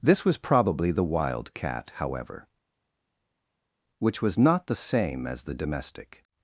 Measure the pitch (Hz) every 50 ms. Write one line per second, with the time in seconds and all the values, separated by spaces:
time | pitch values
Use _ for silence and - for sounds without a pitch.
0 | - 143 196 - - 190 165 - - - 147 127 107 98 80 71 85 90 80 87
1 | 92 78 80 80 76 67 62 58 57 - _ - - 73 62 58 - - - -
2 | 78 67 65 64 60 - - - - _ _ _ _ _ _ _ _ _ _ _
3 | _ _ _ _ _ _ _ _ _ _ _ _ _ _ _ _ _ _ _ _
4 | 104 90 - - 113 107 90 - 123 156 170 180 _ - 120 - - - - 117
5 | 101 76 65 65 64 62 64 62 - 73 69 65 80 73 73 69 - - - -
6 | - _ - _ _ _ _ _